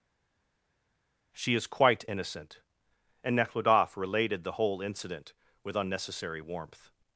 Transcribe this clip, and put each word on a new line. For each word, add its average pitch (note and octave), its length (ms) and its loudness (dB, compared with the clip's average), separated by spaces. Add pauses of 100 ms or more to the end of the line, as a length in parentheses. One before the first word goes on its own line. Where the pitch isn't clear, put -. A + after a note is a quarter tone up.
(1300)
"She - 220 -2
is A2+ 120 0
quite B2 400 4
innocent." F#2+ 540 -8 (640)
And B2 140 0
Nekhludoff A2 600 4
related G2+ 460 0
the F2 100 -6
whole G2 280 0
incident F#2 520 -8 (300)
with G2+ 140 -4
unnecessary F#2 640 -4
warmth. D#2+ 520 -10 (240)